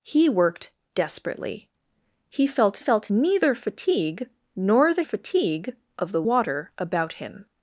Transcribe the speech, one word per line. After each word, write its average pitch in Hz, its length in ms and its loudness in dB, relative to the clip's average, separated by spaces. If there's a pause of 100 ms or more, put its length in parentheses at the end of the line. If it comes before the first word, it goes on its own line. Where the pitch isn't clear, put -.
He 311 260 4
worked 175 420 0 (240)
desperately. - 720 -4 (600)
He 277 180 0
felt 220 360 2
felt 214 340 0
neither 311 440 2
fatigue 208 720 -4 (300)
nor 226 360 2
the 339 100 -2
fatigue 214 720 -2 (260)
of 175 140 -4
the 165 100 0
water 180 560 -2
about 170 360 -4
him. - 320 -14 (160)